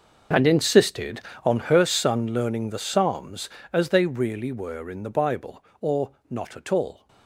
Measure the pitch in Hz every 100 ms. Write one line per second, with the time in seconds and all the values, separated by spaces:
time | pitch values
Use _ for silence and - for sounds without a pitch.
0 | _ _ _ 131 135 165 - 208 - -
1 | 73 - - - 127 120 - 160 175 -
2 | 135 117 113 120 120 113 110 104 - 196
3 | 185 98 - 101 - - - 175 170 185
4 | 180 123 117 107 127 123 90 82 82 92
5 | 107 147 147 110 - - _ _ 160 143
6 | 139 _ _ 120 - - - 190 92 -
7 | _ _